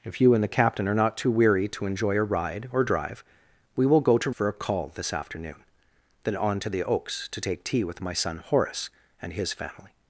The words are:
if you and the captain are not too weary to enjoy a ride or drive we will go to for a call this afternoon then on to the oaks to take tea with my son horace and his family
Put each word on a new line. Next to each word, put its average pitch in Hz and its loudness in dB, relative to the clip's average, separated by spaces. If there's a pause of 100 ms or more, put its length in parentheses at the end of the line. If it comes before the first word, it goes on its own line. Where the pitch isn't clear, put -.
if - -10
you 127 8
and 107 4
the 104 0
captain 110 2
are 104 0
not 110 2
too 131 0
weary 107 4
to - -8
enjoy 98 -2
a 107 2
ride 95 -4
or 127 0
drive 80 -2 (520)
we 127 2
will 147 6
go 120 6
to 131 -2
for 107 -2
a 104 -2
call 82 -4
this - -6
afternoon 80 -8 (720)
then 104 -2
on 101 0
to 104 -6
the 92 -2
oaks - -4
to - -10
take 92 -4
tea 123 -2
with 85 -6
my 92 -6
son 82 -4
horace - -2 (320)
and 87 -10
his 90 -4
family - -12 (180)